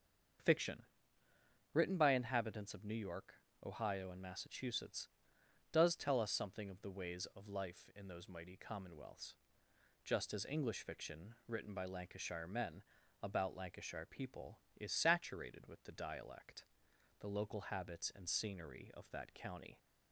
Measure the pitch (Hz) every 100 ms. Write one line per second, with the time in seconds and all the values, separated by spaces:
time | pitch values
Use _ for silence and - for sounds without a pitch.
0 | _ _ _ _ - 156 - 82 - _
1 | _ _ _ - _ _ _ 151 165 180
2 | 147 131 117 127 113 107 98 98 104 113
3 | 98 90 - - _ _ 101 92 110 98
4 | 92 92 92 92 - - 123 113 - -
5 | - _ _ _ - - _ 160 170 -
6 | - 131 107 - 101 - 101 92 98 95
7 | 90 90 87 101 101 98 95 - - 101
8 | 98 87 87 85 85 92 - 104 92 78
9 | 53 - - - _ _ _ _ - _
10 | - 110 - 104 - 156 131 - - 80
11 | - 78 98 117 - 110 - 98 92 92
12 | 90 90 - 85 85 110 104 80 - -
13 | - _ 101 101 95 - 92 - - 82
14 | 82 - 131 - 73 - _ - 104 -
15 | 165 170 - 92 65 - - 82 - 87
16 | 80 76 55 62 - - - _ _ _
17 | - _ 104 101 104 107 - 98 92 85
18 | - - 87 - 107 95 78 64 - -
19 | - 71 64 - 104 90 - - _ _
20 | _